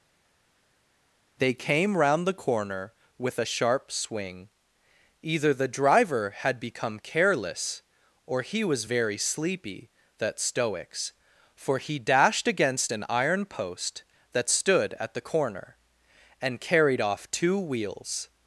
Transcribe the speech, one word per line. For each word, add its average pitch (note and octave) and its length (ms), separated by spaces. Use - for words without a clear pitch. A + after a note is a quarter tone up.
They C3 160
came F3 420
round D#3 300
the F#3+ 80
corner G2+ 600
with B2 220
a A#2 80
sharp B2+ 460
swing. F#2+ 560
Either D#3 320
the C3 140
driver C#3 640
had B2+ 280
become A2+ 420
careless, D#3 840
or B2+ 160
he A3 220
was C#3 200
very A2 340
sleepy - 760
that G#2+ 220
stoics, - 760
for C3+ 240
he D3+ 200
dashed C3+ 480
against C#3+ 460
an G#2+ 180
iron D3+ 360
post - 580
that B2 160
stood C3+ 500
at A2+ 140
the B2 80
corner, B2 560
and B2+ 200
carried D3 400
off G2+ 300
two F#3 280
wheels. B2 680